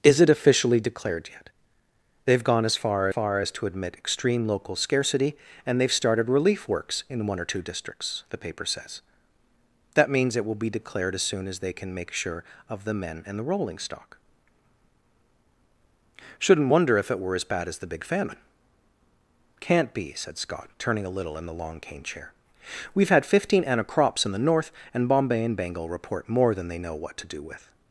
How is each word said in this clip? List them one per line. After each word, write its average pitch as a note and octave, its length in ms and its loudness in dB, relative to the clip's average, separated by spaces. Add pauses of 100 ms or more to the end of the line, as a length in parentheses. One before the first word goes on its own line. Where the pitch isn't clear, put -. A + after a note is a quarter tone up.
'Is C#3+ 160 10
it D#3+ 120 10
officially B2+ 480 6
declared G#2 520 -6
yet?' - 200 -20 (720)
'They've B2 180 6
gone A2+ 220 4
as A2 100 2
far G2 340 0
far G2+ 320 0
as G2 120 -4
to - 140 -6
admit F#2 300 -6
extreme A#2+ 500 -2
local G2+ 300 -2
scarcity, C#3 600 0 (300)
and B2 120 0
they've B2+ 140 2
started A2+ 380 2
relief D#3+ 380 2
works - 420 -4
in A#2 160 -4
one G2 120 -2
or F2 60 -6
two F#2 180 -4
districts, - 680 -10
the - 80 -8
paper E2 260 -10
says.' - 380 -8 (920)
'That D3 160 4
means B2+ 240 2
it A2 120 0
will A2 100 -4
be A2 140 -2
declared G2 440 -4
as F#2+ 80 -4
soon F#2+ 260 -6
as F2+ 120 -8
they F#2 140 -4
can F#2 200 -10
make F2 180 -8
sure E2+ 340 -8 (240)
of G2+ 160 -8
the A2 80 -2
men E2 320 -6
and G2+ 120 -8
the A2 60 -6
rolling D3 340 -4
stock. - 420 -12 (2250)
Shouldn't D3+ 320 6
wonder D3 260 6
if G2+ 140 0
it G#2 100 -2
were F#2 160 -2
as F2+ 80 -2
bad F2 240 -4
as E2+ 120 -10
the F#2+ 60 -10
Big E2 180 -10
Famine.' - 340 -4 (1200)
'Can't E3 320 2
be,' D#2+ 220 -8
said - 240 -12
Scott, - 400 -10
turning A2 260 -2
a F#2 60 -6
little F2+ 260 -6
in D#2+ 80 -8
the E2 100 -8
long E2 240 -8
cane - 260 -16
chair. - 280 -12 (640)
'We've G3 160 4
had D#3+ 160 6
fifteen G3 400 4
anna A#2 180 0
crops - 400 2
in G#2 80 -2
the F#2+ 60 -4
north, D#3+ 340 2 (220)
and B2 160 0
Bombay B2+ 340 4
and A2+ 140 -2
Bengal E2+ 320 -6
report F2 400 -6
more A#2+ 240 4
than F2+ 140 -6
they E2+ 100 -6
know E2+ 160 -6
what D#2 240 -10
to - 100 -14
do D2+ 140 -10
with. - 280 -16 (200)